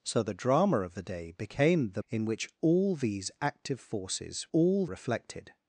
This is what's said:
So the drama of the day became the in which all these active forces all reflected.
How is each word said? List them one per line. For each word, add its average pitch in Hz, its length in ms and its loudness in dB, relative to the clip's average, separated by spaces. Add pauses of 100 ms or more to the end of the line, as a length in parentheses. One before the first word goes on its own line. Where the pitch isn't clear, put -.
So - 200 0
the 101 100 -4
drama 139 460 4
of 90 160 -6
the 101 80 -8
day 85 280 -8
became 139 600 2
the 104 180 -6
in 110 160 -2
which 110 240 -4 (120)
all 180 340 2
these 104 360 -2 (100)
active 143 400 -4
forces 92 720 -8
all 180 360 2
reflected. - 680 -8 (140)